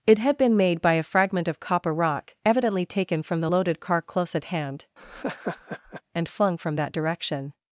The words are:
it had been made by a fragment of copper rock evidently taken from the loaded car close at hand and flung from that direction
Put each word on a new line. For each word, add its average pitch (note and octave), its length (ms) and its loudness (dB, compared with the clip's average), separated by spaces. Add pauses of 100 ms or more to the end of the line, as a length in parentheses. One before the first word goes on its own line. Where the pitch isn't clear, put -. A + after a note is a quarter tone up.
it G#3+ 100 8
had C#4 200 0
been A#3+ 200 4
made F3+ 240 2
by E3+ 120 4
a D#3+ 100 2
fragment F#3+ 440 0
of D#3+ 120 -6
copper F3 340 -2
rock D#3 500 -2
evidently G#3+ 420 2
taken F3+ 360 -2
from E3 200 -2
the D#3+ 100 0
loaded F3 340 0
car E3+ 220 -2
close - 320 -4
at D3+ 100 -2
hand C#3+ 400 -6 (1300)
and E3+ 140 -4
flung F#3+ 280 0
from D3+ 200 -4
that D3 160 -4
direction D#3 600 -4 (220)